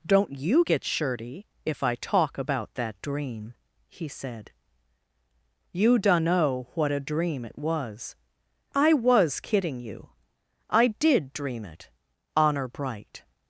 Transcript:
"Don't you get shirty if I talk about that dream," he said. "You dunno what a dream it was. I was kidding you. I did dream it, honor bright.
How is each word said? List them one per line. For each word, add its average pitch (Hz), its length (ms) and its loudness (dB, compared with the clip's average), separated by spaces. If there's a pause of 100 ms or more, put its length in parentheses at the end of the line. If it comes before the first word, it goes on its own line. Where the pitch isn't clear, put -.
"Don't 196 260 4
you 165 340 2
get 180 180 2
shirty 127 640 -4 (180)
if 151 180 -2
I 123 120 2
talk - 420 0
about 131 380 -4
that 117 260 -4
dream," 123 520 -6 (340)
he - 200 -8
said. 117 440 -10 (1200)
"You 226 280 4
dunno 165 760 2
what 147 180 0
a 143 80 0
dream 151 460 -4
it - 120 -14
was. 143 580 -6 (600)
I 302 180 4
was 226 480 2
kidding 175 400 -2
you. 107 300 -10 (600)
I 240 180 4
did 214 440 2
dream 127 320 -6
it, 80 260 -14 (460)
honor 147 320 2
bright. 120 560 -8 (260)